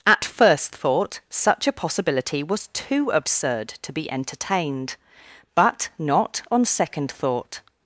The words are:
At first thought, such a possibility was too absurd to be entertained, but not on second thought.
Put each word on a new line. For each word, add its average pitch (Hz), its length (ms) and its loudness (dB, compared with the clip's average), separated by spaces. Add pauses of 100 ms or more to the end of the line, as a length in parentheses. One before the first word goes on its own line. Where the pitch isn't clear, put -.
At - 200 4
first - 500 4
thought, 151 540 -2
such - 380 0
a 277 40 2
possibility 151 720 -2
was 185 300 -4
too 285 380 -2
absurd 123 580 0 (140)
to - 100 -12
be 156 180 -6
entertained, 135 840 -4 (580)
but - 360 2 (100)
not 156 500 0
on 240 160 4
second 156 460 -2
thought. - 500 -4 (240)